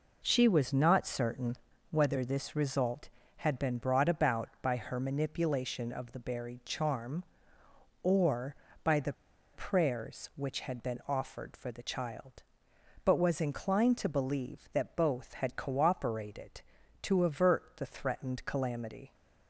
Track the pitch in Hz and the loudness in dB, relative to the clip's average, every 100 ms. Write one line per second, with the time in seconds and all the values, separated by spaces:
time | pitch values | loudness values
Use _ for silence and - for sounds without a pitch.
0 | _ _ - - 240 170 131 135 156 185 | _ _ 0 4 6 6 4 4 6 4
1 | - - 117 - 120 123 _ _ _ 156 | 2 -2 -2 0 -4 -6 _ _ _ 0
2 | 143 131 127 139 - 151 143 139 120 123 | 2 2 0 -2 -2 -2 0 2 0 -2
3 | - - _ - 160 135 135 120 131 131 | -12 -20 _ -4 -2 0 -2 0 2 4
4 | 151 165 143 113 110 _ 131 123 - 127 | 4 4 2 2 -4 _ -2 -2 -2 -4
5 | 135 139 156 160 165 139 127 - 117 131 | -2 -2 -2 0 0 0 -2 -6 -6 -6
6 | 120 131 123 120 120 123 - - 156 127 | -10 -10 -6 -6 -6 -12 -10 -2 -2 -2
7 | 120 156 - _ - - - - - _ | -4 -6 -8 _ -20 -20 -20 -20 -20 _
8 | 180 196 170 120 131 - - - - 151 | 2 4 4 2 -2 -10 -20 -4 2 2
9 | 139 - _ _ _ - - 190 151 120 | 0 -6 _ _ _ -14 0 2 4 0
10 | 113 - - - 135 - - 123 127 120 | -6 -12 -16 -6 -6 -4 -6 -6 -4 -6
11 | - 135 127 - 110 - 127 117 - - | -2 -4 -4 -10 -12 -10 -10 -8 -8 -6
12 | 123 113 131 - _ _ _ _ - - | -6 -8 -14 -20 _ _ _ _ -20 -2
13 | - 156 175 160 151 - - 196 240 240 | 2 4 4 2 -2 -2 -2 2 2 2
14 | 175 143 131 139 123 143 - 147 - - | 0 -2 0 -2 -4 -10 -4 -4 -2 0
15 | 165 127 - - 127 - - 131 160 185 | 0 0 -8 -6 -4 -4 -4 2 2 2
16 | 127 110 107 - - - - - - - | -2 -2 -6 -12 -14 -18 -20 -20 -20 -14
17 | - 190 175 143 185 160 - - 139 - | 0 2 2 4 4 4 -2 -10 -10 -4
18 | 135 120 131 127 - 139 127 120 113 117 | -4 -2 -4 -6 -4 -2 -2 -4 -6 -10
19 | 131 _ _ _ | -16 _ _ _